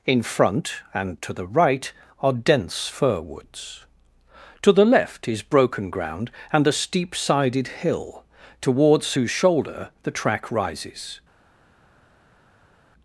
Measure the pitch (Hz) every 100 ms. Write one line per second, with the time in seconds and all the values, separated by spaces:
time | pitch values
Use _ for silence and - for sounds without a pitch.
0 | - 127 - - 113 107 - - - 101
1 | 95 - - - 92 131 165 135 - -
2 | - _ 135 123 117 143 85 - - -
3 | 139 92 78 71 - - - - - _
4 | _ _ _ - - - 214 190 214 254
5 | - - - 107 - 147 127 - 95 92
6 | 80 80 120 - - 156 147 143 - 185
7 | 175 - - 143 135 131 127 - 170 95
8 | - - _ _ - _ 135 127 151 151
9 | - 143 113 - 185 165 85 80 98 _
10 | - - 123 104 - 113 92 78 - -
11 | - - _ _ _ _ _ _ _ _
12 | _ _ _ _ _ _ _ _ _ _